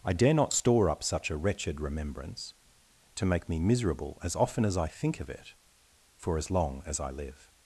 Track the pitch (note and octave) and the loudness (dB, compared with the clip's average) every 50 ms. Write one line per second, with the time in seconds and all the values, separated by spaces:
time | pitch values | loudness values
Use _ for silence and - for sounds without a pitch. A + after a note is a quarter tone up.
0 | - F#2+ F#2 E2+ A#2+ C3+ D#3+ D#3 C3 - - - - B2 A#2+ A#2+ G2+ D#2+ D2+ - | 0 -2 2 4 6 6 6 6 4 2 0 2 4 4 6 6 6 4 2 0
1 | - - - D2+ - - D#2+ D2 D#2 G2+ G#2 - - F2 D#2 C#2+ D2+ C#2+ D2 D#2 | -2 -4 -4 -2 -4 -4 -4 -2 0 -2 -2 -2 -4 -6 -4 -4 -4 -4 -4 -4
2 | D2+ D2 B1+ C2 C2 - A2 - - - - _ _ _ _ _ _ _ _ _ | -4 -6 -6 -8 -10 -10 -12 -12 -14 -16 -16 _ _ _ _ _ _ _ _ _
3 | _ _ _ - - F#2 F#2 E2+ - - F2 D#2+ E2 G2+ B2 B2 A#2 F2+ D2 C#2 | _ _ _ 0 2 2 2 2 0 -2 -2 2 4 4 4 4 2 0 0 0
4 | D2 D2 D2 - - F2 E2+ E2+ A#2+ - - C3+ A2 G2+ F2+ F#2 D#2+ D#2+ - - | -6 -10 -10 -8 -6 -6 2 2 2 2 2 0 0 0 0 0 -2 -4 -4 -4
5 | - D#3 D#3+ - - C2 B1+ - - - - _ _ _ _ _ _ _ _ _ | -4 -4 -4 -4 -8 -10 -10 -14 -14 -20 -20 _ _ _ _ _ _ _ _ _
6 | _ _ _ _ - F#2+ E2 D#2+ D#2 - F#2 F2+ E2 C#2+ C2 C2+ - - D2 - | _ _ _ _ -4 -2 -2 -2 -2 0 0 0 0 0 -4 -8 -8 -8 -6 -6
7 | D2 C2+ C2+ C#2+ C#2+ C2 - - - _ _ _ _ | -6 -6 -6 -8 -10 -10 -12 -16 -20 _ _ _ _